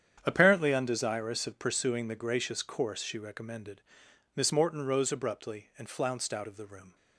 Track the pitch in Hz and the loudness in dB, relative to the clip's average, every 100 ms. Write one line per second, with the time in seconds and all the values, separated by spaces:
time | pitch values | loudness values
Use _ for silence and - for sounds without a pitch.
0 | _ - - - 185 196 151 135 127 113 | _ -4 -2 8 8 8 4 2 2 0
1 | 117 113 110 117 - - 127 - 131 117 | 0 -2 -4 -4 -6 -4 -2 0 0 0
2 | 113 110 117 123 - 113 - - 117 95 | -4 -4 -2 0 -2 -6 -6 -2 -2 -2
3 | - 113 104 - 113 117 104 98 _ - | -8 -8 -10 -10 -10 -10 -10 -16 _ -20
4 | - _ _ - 139 151 165 151 135 135 | -20 _ _ 0 2 4 2 0 0 2
5 | 131 139 120 104 - 107 - - 113 - | 2 0 -4 -4 -8 -12 -14 -16 -12 -2
6 | 131 127 - 107 107 101 101 98 92 _ | -2 -2 -4 -4 -6 -10 -14 -14 -20 _
7 | _ | _